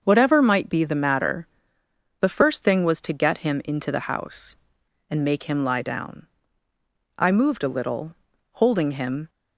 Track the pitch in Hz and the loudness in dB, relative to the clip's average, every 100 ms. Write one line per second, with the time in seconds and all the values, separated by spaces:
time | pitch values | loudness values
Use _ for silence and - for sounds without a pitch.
0 | - 208 262 302 247 202 - 165 156 147 | 6 6 6 6 6 2 2 -2 0 0
1 | 143 135 69 135 135 _ _ _ _ _ | 0 0 0 -4 -10 _ _ _ _ _
2 | _ _ 190 - 294 - 202 190 175 160 | _ _ -2 4 2 4 0 2 0 -2
3 | - 147 151 170 151 143 - 147 147 135 | -4 -2 -2 0 -4 -4 -4 -6 -4 -6
4 | - - - - - - _ _ _ _ | -4 -8 -8 -16 -18 -20 _ _ _ _
5 | _ 151 143 143 - 143 131 127 123 127 | _ -2 0 -2 -2 -2 -2 -2 -4 -8
6 | - - _ _ _ _ _ _ _ _ | -10 -16 _ _ _ _ _ _ _ _
7 | _ - 180 202 285 269 139 127 123 120 | _ -2 0 2 2 0 -4 -2 -4 -6
8 | 160 - _ _ _ - 240 202 147 135 | -8 -16 _ _ _ 0 2 2 -2 -2
9 | 127 135 156 _ _ | -6 -6 -8 _ _